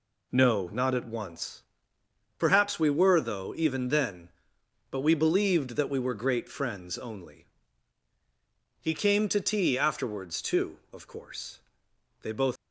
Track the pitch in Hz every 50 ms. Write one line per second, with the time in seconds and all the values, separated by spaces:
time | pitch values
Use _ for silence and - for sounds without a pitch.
0 | _ _ _ _ _ _ - 127 131 123 113 101 92 87 - 120 127 131 127 123
1 | - 113 110 113 101 87 85 - - - - - _ _ _ _ _ _ _ _
2 | _ _ _ _ _ _ _ _ - 143 175 202 208 - - - 160 147 143 147
3 | 185 190 185 165 123 113 104 98 95 101 - 151 165 143 123 131 127 123 143 151
4 | 135 107 92 87 85 - _ _ _ _ _ _ _ _ _ _ _ _ - 135
5 | 139 156 165 143 160 160 165 202 208 196 185 160 135 120 113 127 143 143 143 131
6 | 123 127 120 101 113 131 127 120 - - - - 139 123 104 95 90 90 - -
7 | 127 120 110 98 87 78 73 76 - _ _ _ _ _ _ _ _ _ _ _
8 | _ _ _ _ _ _ _ _ _ _ _ _ _ _ _ _ _ 165 156 -
9 | - 202 202 208 214 202 - 202 202 - 214 208 185 151 123 127 143 156 - -
10 | 135 110 104 101 95 87 - - - - - 175 120 80 78 - _ _ - 90
11 | - - - - - - - - - - - - _ _ _ _ _ _ _ _
12 | _ _ _ _ - 110 110 110 135 131 123 - _ _